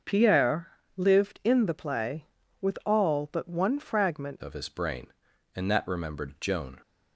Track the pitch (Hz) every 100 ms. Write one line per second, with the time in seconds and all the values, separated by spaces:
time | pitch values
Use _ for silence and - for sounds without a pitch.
0 | - 202 226 156 123 160 170 _ _ -
1 | 185 196 202 - 214 254 202 156 147 127
2 | 110 151 _ _ _ _ 196 196 - 214
3 | 185 147 147 170 - 170 196 285 - 214
4 | 190 147 143 - 76 73 - - 85 78
5 | - _ _ _ _ - 92 107 - 87
6 | 82 76 71 69 - 90 65 - _ _
7 | _